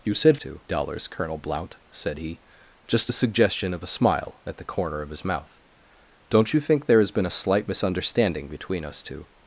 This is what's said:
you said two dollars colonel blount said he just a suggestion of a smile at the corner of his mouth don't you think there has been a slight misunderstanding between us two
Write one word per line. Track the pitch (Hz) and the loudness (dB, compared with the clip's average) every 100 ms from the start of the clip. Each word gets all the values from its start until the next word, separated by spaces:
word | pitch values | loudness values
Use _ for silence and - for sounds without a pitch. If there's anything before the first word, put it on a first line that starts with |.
you | - | 0
said | 104 156 143 | 4 4 4
two | - 76 - | -4 -12 -4
dollars | 82 73 76 - | -2 -2 -4 -6
colonel | - 80 80 | -6 -6 -6
blount | 73 76 80 - _ | -6 -6 -6 -14 _
said | - 82 76 | -8 -6 -6
he | 80 82 - - - _ - | -8 -10 -16 -20 -20 _ 0
just | 117 - | 2 4
a | |
suggestion | - 117 104 104 - 95 | 2 2 4 2 2 -4
of | 87 | -4
a | - | -2
smile | - 117 78 - - - | 2 2 2 -4 -12 -12
at | - | -12
the | - | -8
corner | - 85 76 | -4 -4 -4
of | 73 | -8
his | 76 | -8
mouth | 92 82 78 - _ _ _ _ _ _ _ | -4 -6 -8 -20 _ _ _ _ _ _ _
don't | 110 113 | 2 4
you | 151 | 0
think | 143 151 143 | 2 0 6
there | 113 | 6
has | 104 | 6
been | 107 90 | 0 0
a | - | 0
slight | - 101 101 | 2 0 0
misunderstanding | 95 95 90 - - 104 78 71 | 0 0 0 0 2 0 0 -8
between | 73 - 92 | -12 -6 -6
us | 82 - | -6 -8
two | - 67 71 _ | -8 -10 -14 _